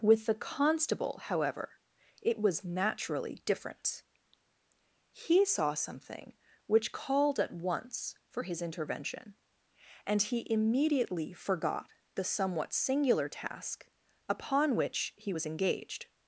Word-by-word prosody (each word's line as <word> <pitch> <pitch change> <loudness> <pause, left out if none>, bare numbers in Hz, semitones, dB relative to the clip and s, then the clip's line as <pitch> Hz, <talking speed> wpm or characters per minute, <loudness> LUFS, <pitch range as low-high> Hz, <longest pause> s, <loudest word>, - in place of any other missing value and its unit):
With 220 0 +7
the 220 - +4
constable, 305 +8 +1
however, - - -2 0.5
it 230 -1 +2
was 205 -3 +2
naturally 185 +4 -2
different. - - -1 1.1
He 360 +4 +5
saw 395 - +2
something - - -6 0.3
which 220 0 +4
called 280 +1 +2
at - - +1
once 180 +8 -3
for 250 - -4
his 175 -4 -4
intervention, 165 +4 -5 0.7
and 210 -1 +4
he 235 +1 -3
immediately 225 - +2
forgot 185 0 -2 0.2
the 190 - -1
somewhat 185 -4 -1
singular 270 -1 +3
task - - -7 0.4
upon 280 -1 +2
which - - 0
he 205 -2 -4
was 165 -2 -2
engaged. 160 +5 -2
215 Hz, 115 wpm, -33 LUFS, 185-265 Hz, 1.1 s, With